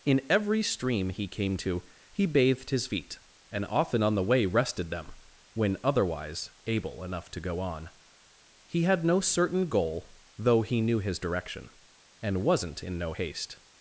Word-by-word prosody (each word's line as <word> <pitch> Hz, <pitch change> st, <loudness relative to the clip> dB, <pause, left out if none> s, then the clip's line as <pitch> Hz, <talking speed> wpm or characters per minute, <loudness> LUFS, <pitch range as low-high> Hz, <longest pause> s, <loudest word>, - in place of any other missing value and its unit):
In 135 Hz, -1 st, +3 dB
every 210 Hz, +3 st, +4 dB
stream 120 Hz, -, 0 dB
he 100 Hz, +2 st, -4 dB
came 95 Hz, 0 st, -2 dB
to 90 Hz, -1 st, -3 dB, 0.3 s
he 200 Hz, -, +1 dB
bathed 130 Hz, -5 st, +3 dB
his 130 Hz, -4 st, 0 dB
feet, -, -, -5 dB, 0.3 s
and 100 Hz, -1 st, -3 dB
often 135 Hz, -6 st, +1 dB
on 105 Hz, 0 st, +4 dB
the 100 Hz, -, +2 dB
way 120 Hz, +2 st, +4 dB
rested 95 Hz, -4 st, +1 dB
them, 85 Hz, -4 st, -7 dB, 0.4 s
when 105 Hz, -4 st, +1 dB
otherwise 85 Hz, -, 0 dB, 0.2 s
able 110 Hz, -5 st, -3 dB
enough 90 Hz, -2 st, -7 dB
to -, -, -7 dB
go 90 Hz, -1 st, -4 dB
on. 80 Hz, -4 st, -6 dB, 0.8 s
He 170 Hz, -, 0 dB
had 180 Hz, -1 st, +3 dB
no 175 Hz, +3 st, +5 dB
certain 185 Hz, 0 st, +3 dB
goal, 80 Hz, -, -2 dB, 0.2 s
though 115 Hz, +1 st, +5 dB
he 115 Hz, +2 st, 0 dB
knew 115 Hz, 0 st, +2 dB
his 95 Hz, -4 st, -3 dB
direction, 90 Hz, 0 st, -5 dB, 0.5 s
and 95 Hz, -4 st, -1 dB
wasn't -, -, +1 dB
in 90 Hz, -1 st, -6 dB
no 85 Hz, -2 st, -4 dB
haste. -, -, -5 dB
105 Hz, 170 wpm, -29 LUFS, 90-135 Hz, 0.8 s, no